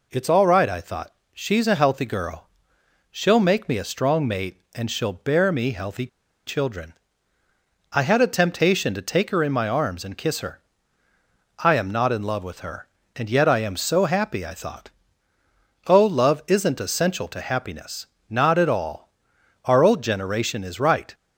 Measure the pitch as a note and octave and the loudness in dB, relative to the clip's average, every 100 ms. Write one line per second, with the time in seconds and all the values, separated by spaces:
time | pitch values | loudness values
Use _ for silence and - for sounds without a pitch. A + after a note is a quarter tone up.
0 | _ B2+ - F3 F#3+ F#3 B2+ F2+ - F2 | _ -6 2 4 6 4 2 -4 -8 -10
1 | - _ _ - - G#3 A3+ E3+ C#3+ C3+ | -10 _ _ -14 -2 0 2 2 2 2
2 | A#2+ G#2 E2+ - _ _ _ _ _ _ | -4 -4 -6 -8 _ _ _ _ _ _
3 | _ - - A#3 F3 G#3+ - A2 F2 - | _ -4 4 4 4 2 0 -4 -4 -2
4 | C3 D#3+ C3+ G2 F#2+ _ _ - A#2 - | 0 0 0 -2 -4 _ _ -8 -6 -4
5 | A2 F2+ C#3 D#3 F#3+ D3+ B2 G2 G2 - | -4 -4 0 2 2 0 -2 -4 -8 -8
6 | B2+ _ _ _ - - C3+ F#2+ D#2+ _ | -10 _ _ _ -8 -4 -4 -6 -14 _
7 | _ _ _ _ _ _ _ _ _ C#3 | _ _ _ _ _ _ _ _ _ -2
8 | C3 A3+ A#3+ - F3 - E3 F#3+ - G2 | 2 2 2 2 0 2 2 2 -2 -6
9 | - - - F3+ D3+ B2+ G#2+ C3 C3 F2+ | -2 -2 0 -2 0 0 0 -2 -2 -6
10 | G2 G2 A#2 - F#2 - _ _ _ _ | -10 -6 -6 -4 -10 -12 _ _ _ _
11 | _ _ _ _ _ - E3+ C#3+ F#2+ A2 | _ _ _ _ _ -2 2 2 0 -2
12 | B2 A2+ G#2 G#2 F2+ - E2+ - - _ | 0 0 -2 -6 -6 -12 -12 -14 -18 _
13 | _ - A2 B2+ D3+ A#2 A2 F#2 - E3+ | _ -10 -2 2 4 2 -2 -6 0 0
14 | F3+ F#3 G#3 G2+ D#2+ E2 - C#2+ - _ | 2 0 -2 -6 -8 -10 -12 -12 -20 _
15 | _ _ _ _ _ _ _ _ - F#3+ | _ _ _ _ _ _ _ _ 4 6
16 | G#3+ C#3+ C3 D3+ - G3 G3 C#3 G2+ - | 6 4 2 2 0 0 2 -2 -6 0
17 | F3 - F2 F#2+ - B2+ - E2+ - - | 0 -2 -8 -8 -4 -4 -4 -12 -12 -14
18 | - _ _ A2+ D3 E3+ E3 G#2+ D#2+ D2 | -16 _ _ 0 2 4 2 0 -2 -10
19 | _ _ _ _ _ _ - B2+ F3 A3 | _ _ _ _ _ _ 2 6 6 4
20 | A#2 G2 F#2+ G#2+ A#2 A2+ F#2 F2+ D3 C3+ | -2 -4 -2 -2 -2 -6 -8 -2 0 0
21 | - - _ | -2 -20 _